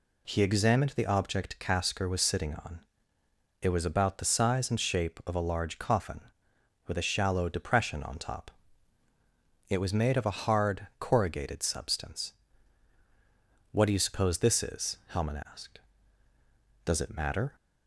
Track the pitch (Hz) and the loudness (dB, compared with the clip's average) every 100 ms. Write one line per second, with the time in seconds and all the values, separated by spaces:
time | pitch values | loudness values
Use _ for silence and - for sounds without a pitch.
0 | _ _ - - 101 104 110 123 139 - | _ _ -4 2 4 4 4 4 2 0
1 | 110 101 95 98 - - - 92 - - | 2 0 0 -4 -6 -10 0 0 0 -4
2 | 92 92 - 95 78 - - 82 _ _ | -4 0 0 0 -4 -6 -10 -14 _ _
3 | _ _ _ _ _ _ 92 90 82 87 | _ _ _ _ _ _ 0 2 2 2
4 | 98 - - - 117 127 127 117 - 90 | 2 0 -2 2 4 2 0 0 0 0
5 | 85 - - 87 85 82 80 - - 107 | 0 -4 -4 -2 0 -2 -4 -6 0 0
6 | - - - _ _ _ _ _ - 76 | 0 -14 -16 _ _ _ _ _ -6 -4
7 | - - 98 92 87 - - 120 - 73 | -2 0 2 2 0 -4 2 2 2 -6
8 | 71 67 - - - - _ - _ _ | -8 -10 -8 -10 -12 -20 _ -20 _ _
9 | _ _ _ _ _ _ _ 95 95 107 | _ _ _ _ _ _ _ -2 0 2
10 | 120 131 110 - - 107 104 95 - _ | 2 2 0 -2 2 2 2 -2 -10 _
11 | - 127 92 73 69 104 - - - - | 2 4 4 -2 -8 -4 -4 -4 -4 -4
12 | - - - _ _ _ _ _ _ _ | -4 -10 -10 _ _ _ _ _ _ _
13 | _ _ _ _ _ _ _ 98 107 98 | _ _ _ _ _ _ _ 2 4 4
14 | - - 92 85 117 - - - - - | 0 2 0 4 2 2 -2 -6 -8 -8
15 | - 95 76 73 - - - - _ _ | -6 -2 -2 -4 -10 -18 -20 -20 _ _
16 | _ _ _ _ _ _ _ _ - - | _ _ _ _ _ _ _ _ -2 0
17 | - 80 73 80 135 - _ _ | -2 -4 -2 0 -2 -6 _ _